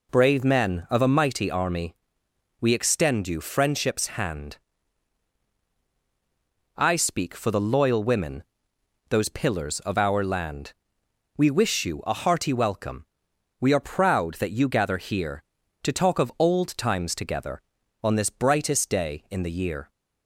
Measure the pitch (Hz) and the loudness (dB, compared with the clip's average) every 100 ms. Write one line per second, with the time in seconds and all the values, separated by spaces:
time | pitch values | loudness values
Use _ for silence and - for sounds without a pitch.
0 | _ 127 131 139 135 131 104 90 - 117 | _ 4 4 4 2 2 2 -2 -2 2
1 | 131 143 147 - 95 90 92 87 85 _ | 4 4 2 -2 -2 -2 -2 -2 -6 _
2 | _ _ _ _ _ _ 117 117 - - | _ _ _ _ _ _ 0 2 0 2
3 | 156 117 92 82 - - 143 143 131 - | 2 0 -2 -6 -4 0 0 0 -2 -2
4 | - - 92 76 73 - _ _ _ _ | -6 -4 -6 -6 -10 -16 _ _ _ _
5 | _ _ _ _ _ _ _ _ _ _ | _ _ _ _ _ _ _ _ _ _
6 | _ _ _ _ _ _ _ - 151 170 | _ _ _ _ _ _ _ 0 0 2
7 | - - 87 - 117 104 104 135 135 117 | 0 -2 -6 -4 -2 0 2 2 4 2
8 | 107 117 76 69 - _ _ _ _ _ | 2 0 -2 -8 -14 _ _ _ _ _
9 | _ 110 107 - 147 90 73 - - 98 | _ 0 0 -2 -2 -2 -4 -6 -2 0
10 | 101 101 98 92 82 71 71 _ _ _ | 2 2 0 -2 -4 -8 -14 _ _ _
11 | _ _ _ - 147 143 220 - 92 76 | _ _ _ 0 2 4 0 0 -4 -4
12 | - 110 185 165 - 123 113 92 - 65 | -4 -2 0 0 0 0 0 -2 -10 -12
13 | - _ _ _ _ _ 131 139 - - | -16 _ _ _ _ _ 2 2 0 2
14 | 190 135 85 - 98 107 139 120 98 92 | 4 4 0 -4 -4 0 0 2 0 -2
15 | - 101 80 71 _ _ _ _ - - | -2 -4 -4 -8 _ _ _ _ -4 2
16 | 185 170 131 - 165 180 180 - 123 92 | 0 2 -2 2 2 2 -2 -4 -2 -2
17 | 85 - 80 73 71 67 _ _ _ _ | -2 -6 -4 -6 -6 -10 _ _ _ _
18 | 107 107 101 _ 127 151 - 139 - 101 | 0 2 0 _ 2 2 0 -2 0 -2
19 | 80 76 _ 95 85 87 90 73 - _ | -2 -8 _ -6 -4 -2 -4 -6 -12 _
20 | _ _ | _ _